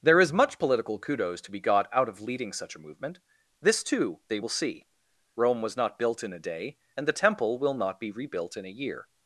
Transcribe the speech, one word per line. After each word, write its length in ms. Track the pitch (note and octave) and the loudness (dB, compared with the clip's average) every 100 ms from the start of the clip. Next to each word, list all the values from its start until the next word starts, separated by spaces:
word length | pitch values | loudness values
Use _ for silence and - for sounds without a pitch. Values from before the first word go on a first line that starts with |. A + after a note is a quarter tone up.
There 160 | D3+ E3+ | 8 8
is 140 | F3 | 6
much 260 | F3 C#4 - | 4 2 2
political 400 | D3 A#2+ A2+ G#2 | 2 2 0 -6
kudos 440 | - C3+ F2+ F2 | -4 -2 -2 -4
to 100 | - | -10
be 80 | G2+ | -2
got 280 | A2 G2+ G2+ | 4 4 4
out 160 | B2 A#2+ | 0 0
of 140 | G2 | -4
leading 300 | G#2+ B2 G#2+ | -8 -6 -6
such 220 | - - | -8 -12
a 60 | - | -14
movement 400 | D#2 D2+ C#3 F3+ _ _ _ _ | -16 -12 -12 -12 _ _ _ _
this, 220 | F#3+ A3+ | 2 2
too, 360 | - C4 A#2+ D#2+ _ | -2 0 0 -4 _
they 100 | G#2+ | -6
will 120 | A2+ | -4
see. 360 | - C#3+ D#2+ _ _ _ _ _ | -4 -4 -6 _ _ _ _ _
Rome 260 | - A#2+ A#2+ | 0 2 2
was 120 | A2 | -2
not 220 | B2 A2 - | -2 -4 0
built 260 | A#2 A#2 | -2 -2
in 80 | G#2+ | -8
a 80 | F2 | -8
day, 380 | F2 E2 A2+ _ _ | -8 -6 -8 _ _
and 120 | - D3 | -4 -4
the 60 | |
Temple 440 | - G#3 G#3 A2 B2 | 2 0 2 -2 0
will 160 | C#3+ | -2
not 260 | C3+ F#2+ F#2+ | 0 -4 -4
be 120 | A2 | -8
rebuilt 440 | G#2 C#3 F2+ E2+ | -8 -8 -6 -6
in 100 | - | -8
a 40 | F#2+ | -12
year. 380 | G#2+ C3+ F#2+ - _ | -8 -8 -8 -14 _